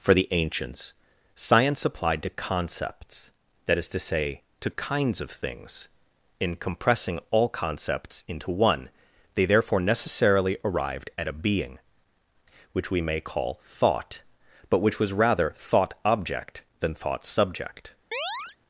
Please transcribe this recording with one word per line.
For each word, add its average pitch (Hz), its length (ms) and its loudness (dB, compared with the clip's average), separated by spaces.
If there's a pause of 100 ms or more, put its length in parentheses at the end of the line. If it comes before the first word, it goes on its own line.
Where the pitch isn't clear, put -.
For 98 140 6
the 92 160 4
ancients, 80 640 -2 (420)
science 131 480 4
applied 82 400 0
to 82 60 -2
concepts, - 1000 -6 (340)
that 87 140 2
is 82 100 -4
to 92 100 -4
say, 73 440 -2 (180)
to - 80 -4
kinds 139 520 -2
of 69 100 -8
things. - 580 -8 (500)
In 87 140 0
compressing 90 680 -2 (120)
all 113 180 4
concepts - 800 -4
into 87 240 -6
one, 87 400 2 (420)
they 92 140 2
therefore 101 340 4
necessarily 98 840 2
arrived 71 540 -4
at 80 120 -4
a 73 100 -8
being, 80 400 -2 (920)
which - 180 -4
we 90 100 2
may 80 200 -2
call - 420 -6
Thought, - 600 -2 (460)
but 98 100 4
which 104 200 2
was 101 140 0
rather 98 400 4
thought - 400 2 (120)
object 98 580 -2 (180)
than 80 120 -2
thought 69 320 -6
subject. - 680 -2 (760)